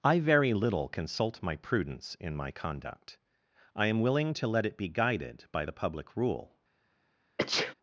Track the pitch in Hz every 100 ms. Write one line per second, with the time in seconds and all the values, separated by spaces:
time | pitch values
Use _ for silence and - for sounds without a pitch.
0 | 139 170 156 147 135 104 117 90 67 -
1 | 80 - 113 - 92 78 - 117 71 64
2 | - - 87 76 69 - 82 71 64 -
3 | - - _ _ _ _ - - 107 110
4 | 117 143 156 147 113 113 107 - 95 78
5 | 117 104 65 57 - 80 76 - 90 78
6 | - - 120 67 - _ _ _ _ _
7 | _ _ _ - - - - -